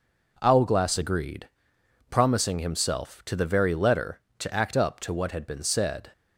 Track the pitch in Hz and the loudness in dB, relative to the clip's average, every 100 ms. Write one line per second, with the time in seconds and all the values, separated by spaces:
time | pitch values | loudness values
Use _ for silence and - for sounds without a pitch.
0 | _ _ _ _ 120 131 120 101 92 - | _ _ _ _ 4 4 4 2 2 -2
1 | 82 92 73 73 - _ _ _ _ _ | -2 -2 -4 -12 -16 _ _ _ _ _
2 | _ - 127 117 - 90 85 82 - 67 | _ 2 4 2 0 -2 -2 -2 -2 -4
3 | - - - 92 85 98 95 82 92 92 | -6 -14 -8 -2 2 2 2 2 2 2
4 | - - _ _ - 101 110 135 90 - | -2 -12 _ _ -6 -4 -2 0 -2 -2
5 | - 87 92 85 73 73 87 - 90 67 | -6 -4 -4 -6 -8 -8 -4 -2 -2 -4
6 | - _ _ | -14 _ _